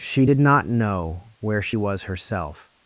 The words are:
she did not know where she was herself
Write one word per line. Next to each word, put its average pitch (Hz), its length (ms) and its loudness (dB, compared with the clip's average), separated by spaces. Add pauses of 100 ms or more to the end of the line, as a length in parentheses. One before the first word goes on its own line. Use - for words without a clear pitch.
she - 220 2
did 135 160 4
not 143 260 4
know 92 600 -2 (160)
where 107 200 -2
she 110 160 -4
was 101 280 -2
herself 90 680 -8 (160)